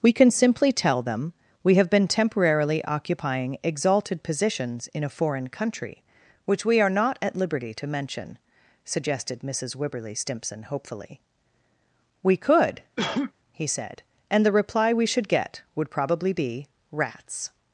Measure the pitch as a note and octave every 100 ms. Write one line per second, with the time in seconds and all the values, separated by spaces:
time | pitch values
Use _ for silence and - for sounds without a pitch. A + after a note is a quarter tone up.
0 | A#3 A3+ B3+ - B3 A#3 C#4+ B3 E3 B2+
1 | A#2+ A2 D#3 _ _ _ F#3 F#3+ F3+ G3+
2 | F#3+ - A3 G#3+ E3+ D3+ D3 D#3+ - D3+
3 | - F3 C#3+ C3 B2+ C#3 E3+ D3 F#3+ G3+
4 | - E3+ - D3+ G#3+ - B2 A#2+ - -
5 | D3 - D#3+ C3+ B2+ - A3+ - A2 -
6 | _ _ _ _ - G3 A3 A#3 G3 F#3+
7 | A#3+ - G3+ F#3 F#3 C#3+ A#2+ G#2+ C#3+ D3
8 | C#3 - E2 A2+ _ _ _ _ - E3
9 | C#3+ C#3 - A2+ C3+ C3 B2+ C3 D3 B2
10 | A2 G#2+ - A#2 - G#2+ A2 C#3 - G#2+
11 | - D3+ _ _ _ _ _ _ _ _
12 | _ _ F#3+ F#3 - D#4+ A#2+ - _ -
13 | - - C4+ _ _ - D3+ - A2 -
14 | _ _ _ G#3+ G#3+ G#3 G3+ A3+ A3+ A#3
15 | A3+ - G#3 D3 - - _ - D#3 -
16 | C#3 E3+ F#3 E3+ C3 A#2 C#3+ _ _ D3+
17 | C3 - _ - - _ _